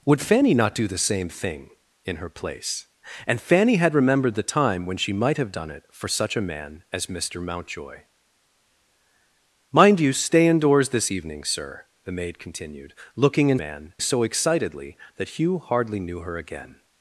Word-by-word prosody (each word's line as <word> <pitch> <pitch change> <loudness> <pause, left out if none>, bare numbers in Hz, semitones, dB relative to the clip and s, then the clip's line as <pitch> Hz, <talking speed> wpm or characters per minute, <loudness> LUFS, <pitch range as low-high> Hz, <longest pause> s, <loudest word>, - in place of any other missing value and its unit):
Would 145 -1 +4
Fanny 240 - +4
not 110 -3 +2
do 115 -3 -1
the 95 -2 -8
same 90 0 0
thing, 70 -3 -8 0.4
in - - -5
her - - -11
place? - - -7 0.4
And 115 - +1
Fanny 205 - +4
had 170 -4 +3
remembered 135 -3 +3
the 105 +7 -3
time 95 -12 +1
when 95 0 -6
she 100 - -1
might 150 +10 0
have 135 -9 -3
done 80 -3 -9
it 70 -2 -15
for - - -10
such 110 0 -1
a 110 -5 -3
man 75 -1 -11
as - - -4
Mister 90 - -6
Mountjoy. 85 0 -10 1.7
"Mind 185 +7 +8
you 145 -4 +3
stay 165 +5 +4
indoors 145 -5 +4
this 120 -6 0
evening, 80 -6 -8
sir," - - -5 0.2
the 95 - -11
maid 90 -1 -8
continued, 70 -3 -13 0.2
looking 145 0 +3
and 130 - +1
man 75 - -11
so 125 -4 +1
excitedly 110 - -1 0.2
that - - -8
Hugh 180 +3 +1
hardly 120 - -2
knew 85 -1 -9
her 85 0 -9
again. 85 - -13
110 Hz, 175 wpm, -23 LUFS, 85-145 Hz, 1.7 s, Mind